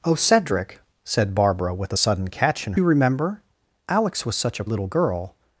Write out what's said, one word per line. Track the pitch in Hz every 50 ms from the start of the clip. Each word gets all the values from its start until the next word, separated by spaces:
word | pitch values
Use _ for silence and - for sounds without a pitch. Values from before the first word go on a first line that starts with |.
| -
"Oh, | 170 165
Cedric," | - - - 226 226 175 - - 90 95 - - - _ _ _ _ _
said | - - - 104 98 95
Barbara | 104 101 101 92 90 90 90 90
with | 95 98 - -
a |
sudden | - - 110 104 92 95 -
catch | - - 131 147 151 - -
in | 110 95
you | - 180
remember | 170 156 143 135 127 131 135 151 180 208 - _ _ _ _ _ _ _ _ _ -
Alex | 175 208 226 202 - - -
was | 120 110
such | - - 123 - -
a | 98
little | 107 110 104 98
girl!" | 95 - 160 180 123 90 87 90 92 _ _ _ _ _ _